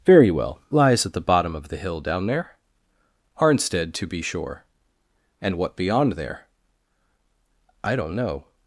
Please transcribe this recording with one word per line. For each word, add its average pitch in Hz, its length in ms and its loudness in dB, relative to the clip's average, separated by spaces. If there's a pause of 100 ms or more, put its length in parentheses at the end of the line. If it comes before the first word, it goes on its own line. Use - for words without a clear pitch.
"Very 151 260 8
well. 64 280 -4 (140)
Lies 135 340 2
at 90 60 -8
the 90 80 -6
bottom 85 340 0
of 76 140 -12
the 80 80 -8
hill 82 240 -8
down 92 260 -4
there?" 147 300 -6 (800)
"Arnstead, 92 560 0
to 92 120 -6
be 87 140 -8
sure." - 440 -8 (760)
"And 98 160 -4
what 87 200 -6
beyond 107 360 0
there?" - 340 -10 (1400)
"I 107 120 -2
don't 85 200 -6
know." 98 300 -6 (220)